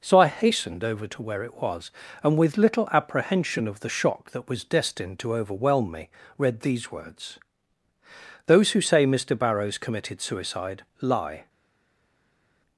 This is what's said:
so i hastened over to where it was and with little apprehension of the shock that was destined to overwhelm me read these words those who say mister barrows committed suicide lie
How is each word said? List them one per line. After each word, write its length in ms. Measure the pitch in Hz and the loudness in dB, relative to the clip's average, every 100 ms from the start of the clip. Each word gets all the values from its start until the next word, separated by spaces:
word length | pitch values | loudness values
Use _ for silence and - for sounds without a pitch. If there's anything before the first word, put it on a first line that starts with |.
so 180 | - 185 | 6 6
i 80 | 160 | 6
hastened 560 | - 214 - - 87 | 4 0 0 -6 -6
over 240 | 113 107 104 | -4 -4 -8
to 140 | - | -10
where 220 | 110 101 | -8 -6
it 180 | 117 - | -8 -6
was 300 | 113 85 - - - - | -6 -6 -12 -20 -20 -2
and 140 | 147 156 | 2 4
with 200 | 165 180 | 4 6
little 320 | 214 - 214 | 4 4 2
apprehension 760 | 156 - 135 - 190 147 - 110 | 2 2 -4 0 -2 0 -4 -6
of 140 | 101 | -6
the 80 | 113 | -8
shock 420 | - 151 95 - | 0 0 -2 -10
that 180 | 127 - | -12 -8
was 140 | 123 | -10
destined 560 | - 165 - - 90 92 | -2 0 0 -6 -10 -8
to 160 | 113 | -4
overwhelm 560 | 117 101 98 135 139 101 | -4 -4 -2 2 2 0
me 180 | 80 80 - - - | -6 -14 -20 -20 -2
read 220 | 135 113 | -2 0
these 300 | 147 123 - | -4 -4 -6
words 460 | - 82 - - - _ _ _ _ _ _ _ - - - - | -14 -14 -16 -18 -18 _ _ _ _ _ _ _ -20 -20 -10 4
those 240 | 170 208 | 6 6
who 100 | 208 | 0
say 240 | - 160 | 4 4
mister 300 | 135 131 - | 4 2 -2
barrows 420 | 117 120 104 104 - | 0 0 0 -2 -6
committed 420 | - 110 - 95 | -6 -8 -8 -12
suicide 680 | - 101 90 - 92 95 _ _ | -8 -8 -8 -8 -8 -10 _ _
lie 420 | 131 117 78 78 - _ _ _ _ _ _ _ _ _ _ _ _ | -2 -2 -4 -12 -20 _ _ _ _ _ _ _ _ _ _ _ _